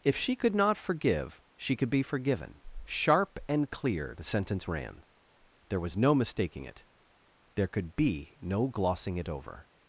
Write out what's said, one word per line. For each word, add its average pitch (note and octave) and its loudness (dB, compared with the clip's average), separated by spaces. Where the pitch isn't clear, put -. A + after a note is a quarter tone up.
If C#3 4
she - -2
could A3 2
not G#3 4
forgive, G#2 0
she - -2
could B2 0
be C3+ 4
forgiven; B2+ -2
sharp - 2
and D3 0
clear D2+ -2
the - -10
sentence G2 0
ran; C2+ -6
there F#2+ -2
was E2+ -4
no C3 4
mistaking G#2 0
it, - -18
there G2 2
could E2+ -4
be E2+ 0
no G2+ 0
glossing F#2 -2
it E2+ -4
over. C#2 -10